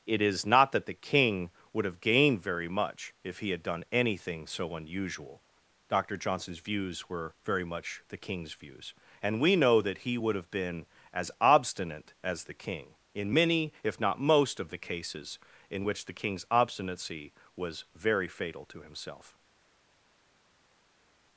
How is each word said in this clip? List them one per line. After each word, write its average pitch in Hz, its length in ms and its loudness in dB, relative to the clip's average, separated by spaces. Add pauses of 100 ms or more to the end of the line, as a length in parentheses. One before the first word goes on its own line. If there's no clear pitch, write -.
It 107 160 2
is 101 240 2
not 127 260 8
that 107 160 0
the 92 80 -10
King 104 560 2 (220)
would 107 120 0
have 87 160 -6
gained 123 400 4
very 87 260 -4
much 92 460 -4 (100)
if 90 160 -6
he 104 120 -4
had 87 100 -4
done 85 300 -4
anything 92 560 -2
so 85 280 -6
unusual. 80 680 -8 (460)
Doctor 98 280 0
Johnson's 90 420 -4
views 98 480 -6
were 82 360 -8
very 92 220 -2
much 85 420 -8
the - 100 -12
King's 85 360 -8
views, - 420 -16 (260)
and 107 200 0
we 180 140 4
know 123 260 8
that 95 180 -2
he 120 180 -4
would 110 200 0
have 90 140 -6
been 87 360 -4 (260)
as 90 180 -4 (120)
obstinate 110 720 4 (100)
as 90 220 -4
the - 80 -14
King 73 420 -10 (180)
in 104 220 -2
many 165 400 2 (100)
if 107 160 -2
not 104 200 0
most 143 400 4
of 87 100 -6
the 90 80 -10
cases - 640 -10 (300)
in 98 160 -4
which 101 220 -4
the 92 80 -12
King's 98 360 -6
obstinacy 92 840 -2 (240)
was 85 280 -6 (100)
very 95 340 0
fatal 82 380 -8
to 82 160 -18
himself. 76 560 -16 (2000)